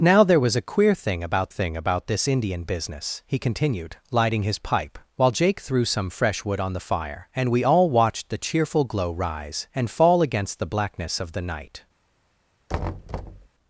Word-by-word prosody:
''Now 195 +5 +9
there 180 -4 +6
was 125 -3 +2
a 125 - 0
queer 205 -1 +4
thing 95 - -4
about 95 +2 -2
thing 85 -5 -4
about 90 +2 -2
this 110 +5 0
Indian 105 -10 -1
business," 85 -1 -5
he 135 - -1
continued, 120 - -3
lighting 115 -4 +2
his 105 0 -3
pipe, - - -2 0.2
while 130 -1 +5
Jake 175 - +2
threw 130 -3 0
some 105 -5 -1
fresh 95 +3 -1
wood 100 -1 -2
on 95 0 -3
the 90 -1 -8
fire, 80 +1 -5
and 130 -2 0
we 120 +1 +2
all 175 +6 +6
watched 115 -4 +2
the 110 - -4
cheerful 155 +2 0
glow 100 -7 -3
rise 80 -4 -5
and 125 -4 -1
fall 170 +8 +5
against 110 - -1
the - - -5
blackness 100 -5 -3
of 85 -4 -8
the - - -5
night. 85 -4 -9
110 Hz, 185 wpm, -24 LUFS, 90-135 Hz, 0.2 s, Now